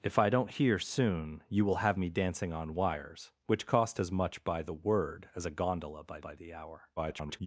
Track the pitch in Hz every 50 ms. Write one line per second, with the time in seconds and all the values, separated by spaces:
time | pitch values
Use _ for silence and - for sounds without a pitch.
0 | - 101 - - 110 104 120 123 123 - - - 143 127 104 90 - - - -
1 | 127 110 90 82 78 78 78 76 - _ 101 101 104 101 92 90 110 104 98 98
2 | 92 85 85 98 95 92 85 - 104 87 80 80 80 80 78 90 95 90 78 73
3 | 71 73 82 - - - _ _ _ - 110 107 - - - 120 113 110 - -
4 | 98 85 95 95 92 90 - - _ 95 85 82 80 85 82 78 85 101 107 101
5 | 82 71 65 64 - - _ 92 85 87 76 - 90 90 90 85 78 76 78 76
6 | 73 - 78 76 76 78 76 - 87 85 82 80 78 80 80 76 - _ _ 85
7 | 78 78 76 - 76 73 - - 92